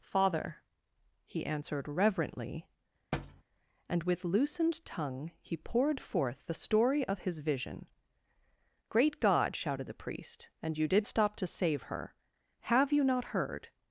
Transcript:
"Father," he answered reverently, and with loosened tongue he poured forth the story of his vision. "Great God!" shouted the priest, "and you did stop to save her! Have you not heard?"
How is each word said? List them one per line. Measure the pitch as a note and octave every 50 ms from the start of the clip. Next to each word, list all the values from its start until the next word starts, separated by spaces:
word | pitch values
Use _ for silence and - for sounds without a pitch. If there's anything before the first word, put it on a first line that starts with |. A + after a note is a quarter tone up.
"Father," | _ - - F#3+ F#3+ F#3+ E3+ D#3+ - - D#3 - _ _ _ _ _ _ _ _ _ _ _ _ _
he | _ - E3+ -
answered | - D3+ D3+ C#3 - D3+ C#3+ C#3
reverently, | D3+ D3 E3 G3 A3 F#3+ - D3+ - - - A#2 - - D#3+ - _ _ _ _ _ _ _ _ _ - - - - - - _ _ _ _ _ _ _ _ _ -
and | F3 E3+ D#3+
with | F3+ F3+ - -
loosened | E3+ E3+ A3 C#4 C#4+ - - E4 E4 D#4+ - _
tongue | - - - D3+ C3+ C3 C3 D3 E3+ - _
he | _ - E3+
poured | - _ - - A#3 C4+ D4+ D4 C4+
forth | - - - F3+ C#3 A#2+ B2+ - -
the | - D#3+
story | - - - - G#3+ A#3 B3+ C#4 D4+ C#4 -
of | G3+ -
his | - F#3+ E3+ D#3+
vision. | C#3+ D#3 C#3+ B2 - D#2 D#2 - - _ _ _ _ _ _ _ _ _ _ _ _ _ _ _ _ _ _ _ _ _
"Great | - A3 C#4 D4+ - _
God!" | - G#3 F3 C#3 A#2 D2 -
shouted | - - D3+ C#3 C3+ C3 A#2
the | A#2
priest, | - - - - - - - - - - - _ _
"and | - D#3+ D#3 D3+
you | D#3
did | D3+ F#3 G3+ G3+
stop | - - A#3 G#3 G#3 -
to | - F#3 F3
save | - - F#3 E3 D3+ C#3 -
her! | - - - - - _ _ _ _ _ _ _ _ _ _ -
Have | - A#3 B3+ C#4+ C4+
you | D4 D4
not | C#4 C4 B3+ B3+ A#3+ - -
heard?" | F#3+ C#3+ C#3+ - - - - _ _ _ _